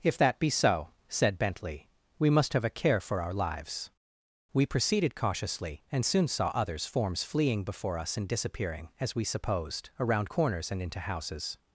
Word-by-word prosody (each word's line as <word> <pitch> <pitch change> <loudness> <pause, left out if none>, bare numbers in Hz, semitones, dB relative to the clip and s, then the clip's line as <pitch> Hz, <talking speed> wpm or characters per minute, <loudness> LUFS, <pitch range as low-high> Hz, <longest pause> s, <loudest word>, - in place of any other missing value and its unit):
"If 165 - +3
that 135 -3 +5
be 160 -3 +3
so," 130 - +4 0.2
said 100 -3 +3
Bentley, 90 -7 -4 0.3
"we 150 - +5
must 150 -2 +5
have 130 -4 +2
a - - +2
care - - +3
for - - -3
our 85 +1 -4
lives." 90 -5 -4 0.6
We 135 +1 +5
proceeded 160 - +2
cautiously, 75 - -3
and 130 -4 +1
soon 185 +7 +4
saw - - +1
others 80 -1 -1
forms 100 -10 0
fleeing 130 -10 +1
before 95 -3 -4
us 80 +2 -3
and 105 -2 -3
disappearing, 90 -8 -3
as 130 - -3
we 115 -2 -1
supposed, - - -3
around 115 -5 +1
corners 115 - 0
and 95 - -3
into 90 -2 -6
houses. - - -5
110 Hz, 180 wpm, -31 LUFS, 90-140 Hz, 0.6 s, that